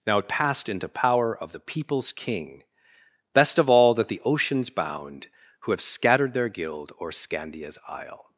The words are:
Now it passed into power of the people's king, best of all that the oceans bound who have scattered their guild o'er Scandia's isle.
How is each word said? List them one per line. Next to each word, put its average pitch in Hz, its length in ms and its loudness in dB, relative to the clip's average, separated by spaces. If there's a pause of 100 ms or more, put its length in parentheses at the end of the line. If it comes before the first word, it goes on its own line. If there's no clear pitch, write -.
Now 104 140 4
it 101 80 -4
passed - 400 -2
into 95 220 -4
power 123 480 2
of 80 140 -10
the - 80 -16
people's - 520 -4
king, 76 520 -8 (720)
best 143 240 6
of 147 120 4
all 123 240 8
that 110 140 2
the 98 180 -6
oceans 139 440 0
bound 73 580 -6 (340)
who - 100 -4
have 95 100 0
scattered 127 520 2
their 120 160 -2
guild 78 540 -8
o'er 85 100 -6
Scandia's 78 760 -8
isle. 73 400 -14 (100)